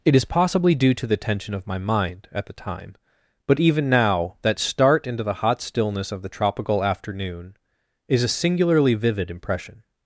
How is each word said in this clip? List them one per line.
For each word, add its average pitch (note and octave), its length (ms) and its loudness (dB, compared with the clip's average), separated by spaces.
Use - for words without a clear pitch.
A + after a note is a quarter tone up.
It C#3+ 120 6
is C3 100 4
possibly F3+ 480 2
due C3 220 4
to - 100 -8
the A2 120 0
tension G#2 360 -6
of F#2+ 140 -8
my F#2 100 -4
mind, F#2+ 540 -4
at - 160 -6
the - 60 -16
time, F#2+ 420 -12
but C#3 140 2
even D3+ 300 2
now G#2 520 2
that A2 160 0
start C#3 480 2
into A#2 180 -6
the G#2 180 -4
hot A#2 200 0
stillness G#2 500 -2
of F#2+ 120 -8
the F#2+ 60 -10
tropical G#2 540 -2
afternoon F#2+ 720 -6
is B2 160 2
a A#2+ 120 -2
singularly E3+ 600 2
vivid G#2 340 -2
impression. F2+ 540 -8